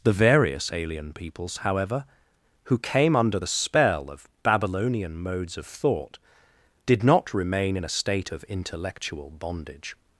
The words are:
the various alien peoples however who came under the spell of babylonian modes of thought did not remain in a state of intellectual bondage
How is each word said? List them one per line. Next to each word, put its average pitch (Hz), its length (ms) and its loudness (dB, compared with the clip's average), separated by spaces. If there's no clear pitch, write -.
the 110 100 4
various 110 600 4
alien 80 400 -6
peoples 87 440 -10
however 98 480 -2
who 120 160 2
came 151 360 2
under 113 240 2
the 90 120 -4
spell 87 600 0
of 71 200 -16
babylonian 104 720 0
modes 90 400 -6
of 78 100 -12
thought 90 520 -2
did 110 160 4
not 143 320 4
remain 95 420 0
in 90 100 -4
a 78 60 -8
state 98 420 -2
of - 120 -10
intellectual 87 840 -8
bondage 78 680 -10